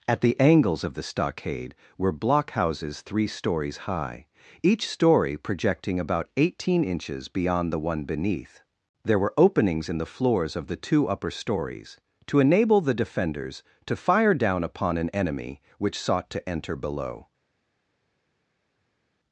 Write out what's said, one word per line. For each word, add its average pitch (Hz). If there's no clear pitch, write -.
At 117
the 120
angles 127
of 76
the 73
stockade 71
were 92
blockhouses 87
three 107
stories 78
high, 69
each 214
story 101
projecting 92
about 85
eighteen 175
inches 78
beyond 87
the 82
one 78
beneath; 80
there 104
were 98
openings 104
in 85
the 80
floors 101
of 80
the 82
two 151
upper 95
stories 69
to 143
enable 202
the 135
defenders 73
to 127
fire 208
down 98
upon 87
an 82
enemy 69
which 98
sought -
to -
enter 82
below. 67